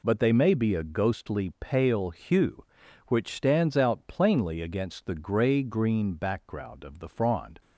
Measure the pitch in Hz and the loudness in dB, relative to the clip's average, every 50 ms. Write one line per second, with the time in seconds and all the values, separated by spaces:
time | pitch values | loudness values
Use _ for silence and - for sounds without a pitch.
0 | - 113 113 107 120 117 113 117 143 190 196 127 113 107 98 82 80 78 78 101 | 2 0 0 2 4 4 4 6 6 4 4 4 2 2 2 0 -2 -4 -2 2
1 | 101 113 120 - - - 104 104 98 90 - _ - - - 131 131 127 117 104 | 2 2 2 0 -4 -4 -4 -2 -2 -4 -8 _ -8 -2 0 2 2 2 2 0
2 | 95 90 85 - - - 175 190 165 87 - - - _ _ _ - - - - | -2 -4 -6 -10 -4 0 2 2 2 0 -2 -10 -20 _ _ _ -20 -20 -20 -20
3 | _ _ 123 117 - - - - - 131 143 160 170 156 139 143 131 123 110 - | _ _ 0 0 0 -2 -10 -2 0 2 2 4 2 2 2 2 2 2 0 -2
4 | _ - - - 180 214 208 139 98 82 80 82 85 85 87 95 95 87 - - | _ -16 -2 0 2 4 4 2 0 0 -4 -6 -6 -4 -4 -6 -6 -6 -10 -12
5 | _ - 90 78 80 95 98 107 120 131 139 139 135 123 104 110 110 113 113 110 | _ -8 -8 -6 -6 -2 0 2 2 2 2 0 -2 -2 -2 0 0 2 2 0
6 | 107 101 87 80 98 95 95 - _ - - 73 - - 78 - - 71 73 82 | 0 -2 -4 -4 -4 -6 -6 -6 _ -14 -14 -12 -12 -14 -16 -16 -16 -16 -14 -14
7 | 85 80 _ - 117 120 117 - 55 53 - - _ _ _ | -16 -16 _ -2 0 0 0 -2 -6 -12 -20 -20 _ _ _